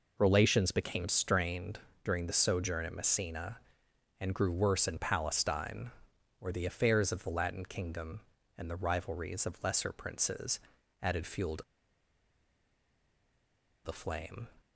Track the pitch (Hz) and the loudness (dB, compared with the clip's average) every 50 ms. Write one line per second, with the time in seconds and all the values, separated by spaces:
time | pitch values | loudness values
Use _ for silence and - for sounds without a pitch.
0 | _ _ _ - 104 95 95 104 107 - - 113 95 90 - 104 - - - 90 | _ _ _ 4 6 8 10 8 8 8 8 4 4 4 0 0 -2 -2 -6 -4
1 | 87 85 - - - - 98 92 87 85 87 90 92 95 104 - - - - _ | -2 0 0 0 2 2 2 2 2 0 -2 -4 -6 -8 -10 -10 -14 -20 -20 _
2 | _ - 90 87 87 85 - - - - 92 90 87 90 87 82 82 80 82 87 | _ -2 0 0 0 0 2 2 2 4 2 2 0 0 -2 -2 -2 -4 -6 -4
3 | - - - - 95 85 82 80 85 - - - - - _ _ _ _ _ _ | -2 0 0 0 -2 -4 -6 -6 -8 -8 -10 -12 -18 -20 _ _ _ _ _ _
4 | _ _ _ _ 98 95 95 - 101 92 85 87 104 101 95 - - 95 85 82 | _ _ _ _ -4 -4 2 2 2 2 4 4 4 4 4 2 2 -2 -2 -4
5 | - - 98 87 78 80 - - - - 76 73 80 - - 107 117 117 - - | -2 0 0 0 0 -2 -2 0 0 0 -2 -2 -4 -6 -8 -8 -10 -10 -12 -18
6 | - _ _ _ _ _ _ _ - 95 90 90 85 90 - - 127 113 113 107 | -20 _ _ _ _ _ _ _ -6 -4 -4 -2 -4 -4 0 2 4 6 6 6
7 | 101 - 95 92 - 98 85 85 85 87 98 98 92 - - - 95 82 80 85 | 4 2 -2 -4 -4 -4 -2 0 0 -2 -2 -6 -10 -8 -6 -6 -6 -4 -6 -6
8 | 80 80 82 107 - _ _ _ _ _ _ - 92 82 85 90 90 85 87 90 | -6 -8 -10 -12 -14 _ _ _ _ _ _ -10 -8 -6 -6 -2 0 0 0 0
9 | - - 82 87 82 87 90 - - 92 82 - - 92 - - - - - - | -2 -4 -6 -4 -4 -6 -4 -4 -4 -6 -6 -2 -2 0 0 0 -2 -2 -6 -6
10 | - 87 85 - - - - - - - - - - - - _ _ _ _ _ | -8 -10 -4 -2 -2 -2 -2 -6 -4 -6 -6 -6 -8 -20 -20 _ _ _ _ _
11 | - 92 87 85 85 - - - 95 80 78 76 - _ _ _ _ _ _ _ | -2 0 0 0 -4 -4 -4 -2 -2 -2 -2 -6 -8 _ _ _ _ _ _ _
12 | _ _ _ _ _ _ _ _ _ _ _ _ _ _ _ _ _ _ _ _ | _ _ _ _ _ _ _ _ _ _ _ _ _ _ _ _ _ _ _ _
13 | _ _ _ _ _ _ _ _ _ _ _ _ _ _ _ _ _ - - - | _ _ _ _ _ _ _ _ _ _ _ _ _ _ _ _ _ -10 -10 -6
14 | - - 80 80 80 - 98 - 117 - - - _ _ _ | -6 -6 -6 -4 -6 -8 -10 -12 -12 -12 -14 -20 _ _ _